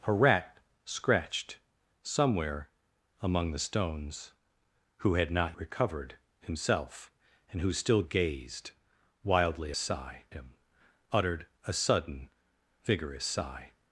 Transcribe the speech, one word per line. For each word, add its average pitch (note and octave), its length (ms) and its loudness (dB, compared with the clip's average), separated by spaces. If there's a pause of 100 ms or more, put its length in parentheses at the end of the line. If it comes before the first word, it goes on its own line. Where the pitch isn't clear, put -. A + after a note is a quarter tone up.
A A2 40 2
rat G#2 460 4 (260)
scratched - 760 -2 (420)
somewhere D#2 680 0 (520)
among F2 300 0
the D2+ 80 -4
stones, D#2 760 -4 (640)
who F2+ 180 2
had E2+ 160 2
not F2 260 0
recovered E2 600 -4 (220)
himself, - 720 -4 (400)
and E2+ 100 -6
who F#2 120 0
still G#2 300 2
gazed D2 720 -4 (520)
wildly E2+ 540 2
sigh C2+ 540 -6
him, C2 240 -14 (580)
uttered F2+ 340 0 (200)
a G2 80 -4
sudden D2+ 560 0 (540)
vigorous D#2+ 400 -2
sigh. - 480 -8 (200)